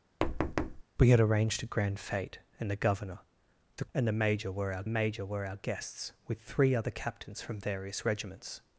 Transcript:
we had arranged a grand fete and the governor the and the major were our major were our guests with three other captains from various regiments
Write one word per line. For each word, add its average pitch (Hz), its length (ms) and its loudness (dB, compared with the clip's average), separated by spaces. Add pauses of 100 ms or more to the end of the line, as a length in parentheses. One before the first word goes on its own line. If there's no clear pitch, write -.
(1000)
we 123 100 10
had 123 100 8
arranged 110 420 4
a 120 60 -8
grand 101 320 -2
fete - 400 -6 (200)
and 107 120 -2
the 101 40 0
governor 101 440 0 (560)
the - 180 -4
and 123 120 4
the 113 60 4
major 107 400 2
were 98 220 -2
our 92 120 -6
major 110 380 0
were 101 220 -4
our 98 100 -6
guests - 560 -6 (160)
with 110 140 -4
three 131 340 4
other 113 140 0
captains - 500 -8
from 107 180 -6
various 98 460 -4
regiments 101 560 -4 (200)